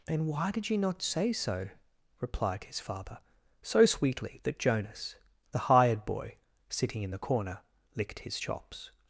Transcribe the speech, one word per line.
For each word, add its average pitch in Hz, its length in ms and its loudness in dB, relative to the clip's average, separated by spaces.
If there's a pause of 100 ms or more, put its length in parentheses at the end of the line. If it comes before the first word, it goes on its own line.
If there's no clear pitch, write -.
"And 160 200 0
why 156 240 -2
did 208 180 -4
you 214 80 2
not 190 240 0
say 202 320 0
so?" 98 360 -2 (500)
replied 98 460 -2
his - 140 -8
father, - 400 -8 (420)
so 226 240 8
sweetly - 580 0
that - 160 -2
Jonas, 107 560 0 (360)
the - 80 -2
hired 123 460 6
boy, - 320 -6 (320)
sitting 113 340 -4
in 95 80 -4
the 92 100 -6
corner, 101 440 -2 (340)
licked - 240 -6
his - 200 -8
chops. - 520 -8 (200)